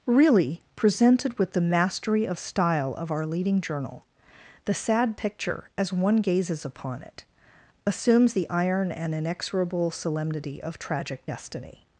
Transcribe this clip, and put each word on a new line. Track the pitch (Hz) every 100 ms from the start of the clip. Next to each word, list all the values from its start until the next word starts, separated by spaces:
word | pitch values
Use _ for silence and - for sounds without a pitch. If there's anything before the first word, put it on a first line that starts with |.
| -
Really, | 247 320 220 135 170 _
presented | - 214 - 240 254 262 -
with | 185
the | 180
mastery | 170 175 185 - - 214
of | 214 175
style | - - 170 160 135 -
of | 160
our | 156 156
leading | 170 185 196
journal, | 175 147 131 127 _ _ _ - - -
the | -
sad | 202 - 226 240
picture, | 214 208 - - - - -
as | 190
one | 180 190 220
gazes | 202 180 175 156
upon | - - 135 123
it, | - - _ _ _ _ _ _
assumes | - - 240 233 247
the | 196 170
iron | 175 185 190 185
and | - 165
inexorable | 156 160 175 - 190 175 175 170
solemnity | - 170 156 156 156 143 143
of | 156 -
tragic | - 143 139 135
Destiny. | - 123 - 123 80 - _